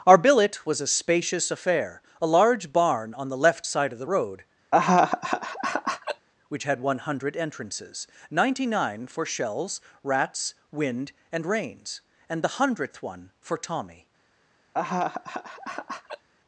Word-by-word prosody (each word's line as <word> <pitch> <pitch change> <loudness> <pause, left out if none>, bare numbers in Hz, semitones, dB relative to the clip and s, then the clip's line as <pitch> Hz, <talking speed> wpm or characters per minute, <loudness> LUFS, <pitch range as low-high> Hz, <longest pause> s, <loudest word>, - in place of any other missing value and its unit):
Our 185 +1 +14
billet 215 -4 +5
was 155 -2 -1
a 140 - -5
spacious 170 +2 +2
affair, 180 -2 -1 0.2
a 165 - 0
large 170 - +5
barn 110 -10 +2
on 135 -1 -8
the 130 - -5
left 165 +4 +4
side 140 -4 0
of 120 - -13
the 130 - -9
road, 100 - -2 2.1
which 145 -2 -6
had 140 -4 0
one 135 -1 0
hundred 140 +1 -4
entrances, 150 - -7 0.2
ninety 260 - +2
nine 125 - -2
for 165 +5 -5
shells, - - -3 0.2
rats, - - 0 0.2
wind, 140 -2 -4 0.2
and 165 -1 -4
rains, 215 +5 -4 0.3
and 165 -1 -5
the - - -1
hundredth 245 - 0
one 90 0 -12
for - - -5
Tommy. - - -8
160 Hz, 130 wpm, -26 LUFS, 135-180 Hz, 2.1 s, Our